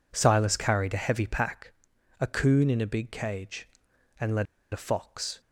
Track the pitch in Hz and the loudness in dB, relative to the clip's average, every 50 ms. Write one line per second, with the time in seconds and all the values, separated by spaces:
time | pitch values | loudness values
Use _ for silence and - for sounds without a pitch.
0 | _ _ - - - 123 107 107 107 104 - - - - 110 101 95 95 98 98 | _ _ -6 4 4 6 6 6 4 2 0 0 0 0 2 2 0 -2 -4 -4
1 | - - 120 113 104 - - - 120 113 - _ - - _ _ _ _ _ _ | -2 -2 -2 -2 -2 -2 0 -2 -2 -4 -4 _ -20 -20 _ _ _ _ _ _
2 | _ _ _ _ 131 - - - - 135 135 143 143 139 123 113 110 104 113 110 | _ _ _ _ -6 -4 -2 0 2 4 4 4 4 2 2 0 -2 -2 -2 -4
3 | 113 - - - 117 110 101 95 95 - - - - _ _ _ _ _ _ _ | -6 -6 -8 -6 -6 -6 -6 -8 -10 -12 -14 -14 -16 _ _ _ _ _ _ _
4 | _ _ _ - 117 110 110 107 104 - _ _ _ _ 110 - - - 113 90 | _ _ _ -4 -2 0 0 0 0 -2 _ _ _ _ -10 -10 -2 -2 -2 -2
5 | - _ _ - - - - - _ _ | -2 _ _ -8 -8 -8 -8 -12 _ _